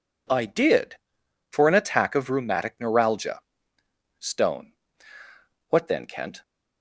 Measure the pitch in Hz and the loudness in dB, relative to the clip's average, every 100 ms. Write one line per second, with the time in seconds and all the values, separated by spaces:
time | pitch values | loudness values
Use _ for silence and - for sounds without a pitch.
0 | _ _ - 127 110 - 294 - - - | _ _ -4 -2 -2 0 4 4 2 -16
1 | _ _ _ _ _ - 151 190 - 127 | _ _ _ _ _ 2 4 4 2 0
2 | 101 143 127 135 117 90 110 _ 117 117 | 0 -2 -2 -6 -2 -4 -4 _ 0 2
3 | 113 107 - - _ _ _ _ _ _ | 2 -2 -6 -10 _ _ _ _ _ _
4 | _ _ - - 98 65 - _ _ _ | _ _ -12 -2 -2 -2 -14 _ _ _
5 | - - - - _ _ _ 165 - 73 | -20 -20 -20 -20 _ _ _ 0 0 -6
6 | 62 - 64 - _ _ _ _ | -6 -12 -12 -14 _ _ _ _